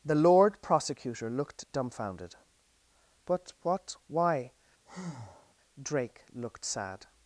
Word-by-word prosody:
The 155 0 +1
Lord 180 +6 +8
Prosecutor 130 -7 -1
looked 140 +5 -6
dumbfounded. 105 - -6 0.9
"But 180 0 -2
what 185 +2 -2
why" 155 -6 +1 1.3
Drake 135 -4 -4
looked 120 -2 -10
sad. 95 -1 -5
140 Hz, 90 wpm, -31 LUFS, 120-170 Hz, 1.3 s, Lord